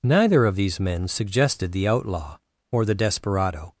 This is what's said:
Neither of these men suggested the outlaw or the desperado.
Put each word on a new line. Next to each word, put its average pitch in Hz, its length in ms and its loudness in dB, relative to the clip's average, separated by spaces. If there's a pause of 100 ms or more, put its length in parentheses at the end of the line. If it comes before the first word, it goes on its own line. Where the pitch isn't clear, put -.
Neither 170 420 4
of 101 100 2
these 98 240 -2
men 90 280 -2
suggested 104 640 -2
the 95 160 -2
outlaw 90 500 -2 (340)
or 113 140 2
the 107 100 2
desperado. 95 720 -2 (100)